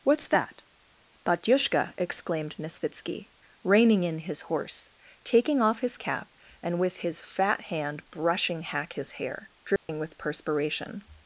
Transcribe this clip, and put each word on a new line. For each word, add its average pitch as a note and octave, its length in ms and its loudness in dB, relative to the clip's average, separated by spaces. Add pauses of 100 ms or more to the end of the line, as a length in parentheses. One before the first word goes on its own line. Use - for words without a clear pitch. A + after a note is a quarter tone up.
What's D4 260 4
that, - 340 -2 (640)
batyushka," F3 680 2
exclaimed D#3+ 600 -2
Nesvitsky, - 720 -2 (340)
reining G#3 400 6
in E3 140 -2
his D#3 240 -4
horse, - 480 -2 (340)
taking B3+ 380 4
off A3 200 2
his B3 140 2
cap, - 380 -6 (300)
and F3 160 -2
with F3+ 180 0
his E3+ 240 -4
fat - 400 -2
hand D3 480 -6
brushing E3+ 540 -2
hack D3+ 300 -6
his - 180 -2 (100)
hair, C#3 300 -8 (120)
dripping D#3+ 360 -4
with D#3 180 -8
perspiration. D3+ 880 -4 (200)